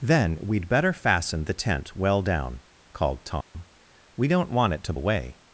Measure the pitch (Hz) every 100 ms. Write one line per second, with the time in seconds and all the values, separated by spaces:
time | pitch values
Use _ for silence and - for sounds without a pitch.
0 | 117 160 92 80 98 107 87 123 185 -
1 | 120 90 - 80 78 - - 73 - -
2 | 95 101 95 82 64 64 - _ _ -
3 | 73 69 - 78 - 82 - - _ -
4 | - - 135 180 - 120 113 76 - 71
5 | 85 104 62 - _